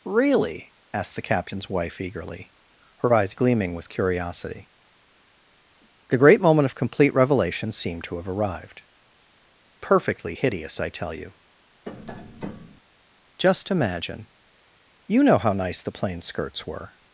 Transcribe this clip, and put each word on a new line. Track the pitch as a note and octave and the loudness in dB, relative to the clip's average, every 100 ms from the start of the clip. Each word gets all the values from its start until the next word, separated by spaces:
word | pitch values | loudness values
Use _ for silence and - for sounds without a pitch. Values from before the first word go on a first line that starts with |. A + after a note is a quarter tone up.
"Really?" | - G#3+ C#4 B3+ F2+ E2 - _ _ | 2 2 4 4 2 -4 -14 _ _
asked | G#2+ F#2 | -6 -4
the | - | -8
captain's | - G2 - G2 - | 0 0 0 -10 -4
wife | F#2 E2 - | -2 -2 -6
eagerly, | F#2 F2+ F2+ F2+ - _ _ _ _ _ | -8 -8 -10 -12 -16 _ _ _ _ _
her | B2 | 4
eyes | A2+ G2 | 4 4
gleaming | - B2+ A#2+ F#2 | 2 2 2 0
with | E2+ - | -4 -8
curiosity. | - F#2+ F2+ F2 - E2 E2+ - _ _ _ _ _ _ _ _ _ _ _ _ _ _ | -2 0 0 -4 -6 -6 -10 -16 _ _ _ _ _ _ _ _ _ _ _ _ _ _
The | B2+ | 6
great | C#3+ G#3+ | 8 8
moment | F3 D#3 | 6 4
of | C3+ | 2
complete | - A#2+ - C#3+ | -2 -6 2 2
revelation | C3 C3 C3+ F2+ - A2 | 4 4 4 2 -2 -4
seemed | - - E2+ | -2 -2 -6
to | - F2 | -8 -8
have | F#2+ | -6
arrived. | F#2+ G#2 E2+ - - _ _ _ _ _ _ _ _ _ _ | -2 -2 -4 -12 -20 _ _ _ _ _ _ _ _ _ _
"Perfectly | - F#3+ - - F2 | 2 2 2 -6 -6
hideous, | E2+ E3 F#2 D#2 - | -2 -2 -2 -6 -4
I | E2+ | -4
tell | - E2+ | -6 -8
you. | D#2+ E2 - _ _ _ _ - - - - - - - - - - _ _ _ _ _ - | -8 -12 -18 _ _ _ _ -18 -16 -16 -16 -18 -12 -12 -12 -20 -20 _ _ _ _ _ 0
Just | F3+ F#3+ - | 2 2 0
imagine, | F#3 A2 E2+ E2 E2 G#2 _ _ _ _ _ _ _ - | 0 0 -2 -8 -10 -16 _ _ _ _ _ _ _ 0
you | A3+ | 4
know | C#4+ C3 | 6 6
how | A2+ | 2
nice | G2 F2+ - | 0 -2 -4
the | - - | -6 -6
plain | G#2 F2 | -6 -4
skirts | - - C#2+ - - | -6 -4 -6 -8 -10
were. | D#2+ F#2+ _ _ | -12 -12 _ _